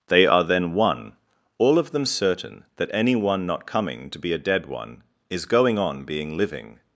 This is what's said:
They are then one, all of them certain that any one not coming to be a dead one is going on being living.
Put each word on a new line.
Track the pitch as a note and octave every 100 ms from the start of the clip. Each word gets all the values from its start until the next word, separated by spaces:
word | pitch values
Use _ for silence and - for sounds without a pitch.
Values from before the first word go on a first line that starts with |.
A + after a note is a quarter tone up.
| _
They | F2+
are | F#2 F2+
then | E2+ F2+ F2
one, | F2+ G#2+ C2 G#1+ _ _ _ _ _
all | A#2+ D#3+
of | D3
them | D3
certain | C3+ - G2 F2 A1 G1+ _ -
that | E2+
any | G#2 A#2+
one | B2 G2+ G2
not | F2+ E2+
coming | - A2 F#2+ A#1+ C#2
to | D#2
be | E2+
a | E2
dead | F#2+ F#2+
one | D2 B1 A1+ A#1+ _ _ _
is | F2+
going | - A#2+ B2+ G#2+
on | F2+ C#2
being | C#2 D2+ D2+
living. | D#2+ G2+ C#2 A1 A1+ _